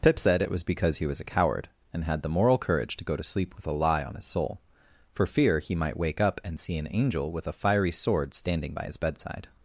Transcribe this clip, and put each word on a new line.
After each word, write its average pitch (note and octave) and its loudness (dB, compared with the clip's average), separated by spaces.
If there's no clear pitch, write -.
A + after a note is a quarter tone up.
Pip D#3 6
said F2+ 4
it F#2+ 0
was F2 -2
because E2+ 0
he E2+ -2
was C#2+ -2
a - -10
coward, E2 2
and E2 -4
had D#2 -2
the D#2 -2
moral A2 4
courage D2+ -2
to - -14
go F2+ -2
to - -6
sleep - 0
with - -10
a D2+ -2
lie D#2 2
on - -10
his - -8
soul, - 0
for G2+ 2
fear G2 2
he - -4
might D#2+ -2
wake E2 -2
up G2+ 0
and E2 -6
see E2+ -2
an D2+ -4
angel F2 0
with E2 -6
a D#2 -4
fiery G2+ 2
sword D#2 0
standing D2+ -2
by - -6
his - -8
bedside. - -6